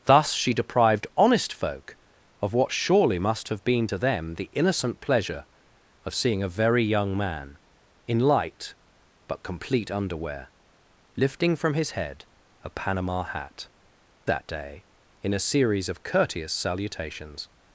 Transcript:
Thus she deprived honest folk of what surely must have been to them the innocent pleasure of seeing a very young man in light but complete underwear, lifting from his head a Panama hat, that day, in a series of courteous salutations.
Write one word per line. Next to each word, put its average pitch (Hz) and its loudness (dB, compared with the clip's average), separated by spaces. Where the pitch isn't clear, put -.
Thus 147 8
she - 0
deprived 113 4
honest 214 4
folk 71 -6
of 101 -2
what 123 2
surely 165 2
must 107 -2
have 104 -6
been 120 2
to 101 -4
them 87 -2
the 92 -8
innocent 131 0
pleasure 101 -2
of 95 -6
seeing 107 0
a 98 0
very 113 2
young 104 0
man 78 -4
in 117 0
light 123 0
but - -8
complete 98 -2
underwear, 82 -4
lifting 165 2
from 156 0
his 151 -2
head 80 -8
a - -10
Panama 92 -2
hat, - -8
that 80 -2
day, 73 -10
in 101 0
a 98 0
series 107 2
of - -8
courteous - -2
salutations. 82 -6